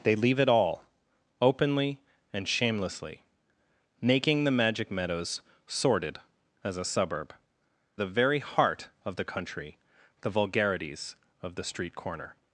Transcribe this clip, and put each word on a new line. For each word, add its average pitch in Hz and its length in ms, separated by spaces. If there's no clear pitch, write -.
They 107 120
leave 123 240
it 131 100
all, 104 340
openly 139 580
and 98 140
shamelessly, 95 760
making 135 440
the 143 60
magic 113 380
meadows 87 520
sordid 92 520
as 95 140
a 90 80
suburb, 80 480
the 104 100
very 123 320
heart 120 500
of 95 140
the 92 80
country 78 520
the - 80
vulgarities 95 880
of 90 120
the 95 80
street 87 320
corner. 82 400